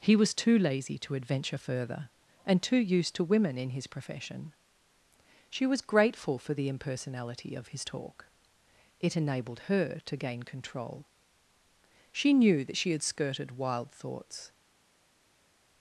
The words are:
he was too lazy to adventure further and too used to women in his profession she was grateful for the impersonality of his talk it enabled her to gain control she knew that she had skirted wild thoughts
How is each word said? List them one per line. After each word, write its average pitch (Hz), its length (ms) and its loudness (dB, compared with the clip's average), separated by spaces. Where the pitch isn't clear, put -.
he 214 140 8
was 208 180 4
too 233 240 4
lazy 139 400 0
to - 160 -6
adventure 135 460 -2
further 127 500 -4
and 185 200 4
too 254 160 2
used 180 360 2
to 185 80 -2
women 170 360 2
in 131 100 -4
his 127 160 -8
profession 135 680 -12
she 262 160 -2
was 269 160 0
grateful 208 560 4
for - 160 -4
the 139 140 -2
impersonality 127 840 -8
of 131 140 -10
his - 180 -10
talk - 440 -12
it 170 160 0
enabled 131 500 -2
her 190 380 0
to 147 120 -6
gain 120 280 -6
control 131 600 -10
she 285 200 4
knew 202 320 8
that 170 120 -8
she 180 160 0
had 151 100 0
skirted 135 540 -4
wild 127 340 -4
thoughts - 640 -12